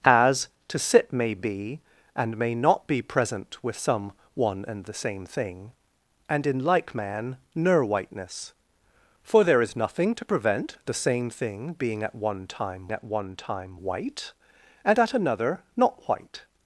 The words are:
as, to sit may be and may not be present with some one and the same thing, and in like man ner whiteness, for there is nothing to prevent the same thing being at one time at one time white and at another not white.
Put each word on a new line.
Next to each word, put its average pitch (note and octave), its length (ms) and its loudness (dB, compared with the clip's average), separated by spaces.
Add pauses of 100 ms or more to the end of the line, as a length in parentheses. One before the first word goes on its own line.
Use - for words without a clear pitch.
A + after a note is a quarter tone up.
as, B2+ 420 6 (200)
to - 120 -4
sit - 320 4
may A#2 220 0
be G#2 480 -6 (340)
and A2+ 220 -2
may A#2 180 0
not C3+ 320 2
be C3 140 0
present - 640 -2
with A#2 140 -4
some G2+ 340 -2 (240)
one G#2 320 0
and G#2 180 -10
the G#2 80 -12
same G2 340 -8
thing, G2 440 -8 (580)
and D3 180 0
in C3 160 0
like E3+ 320 0
man A2 420 -6 (180)
ner E3 300 4
whiteness, G2 680 -4 (720)
for G#3+ 200 6
there C#3 160 8
is A#2 160 0
nothing E3+ 380 0
to - 100 -10
prevent A#2+ 520 0 (100)
the B2+ 80 -4
same B2 360 0
thing A#2 480 -8
being A2 240 -2
at - 120 -4
one G2+ 320 -4
time F#2 440 -8
at - 120 -6
one G2+ 320 -6
time F#2+ 440 -8
white F#2+ 520 -8 (520)
and G#3+ 140 4
at A3+ 140 2
another D3 480 0 (160)
not - 180 4 (120)
white. - 360 -6 (240)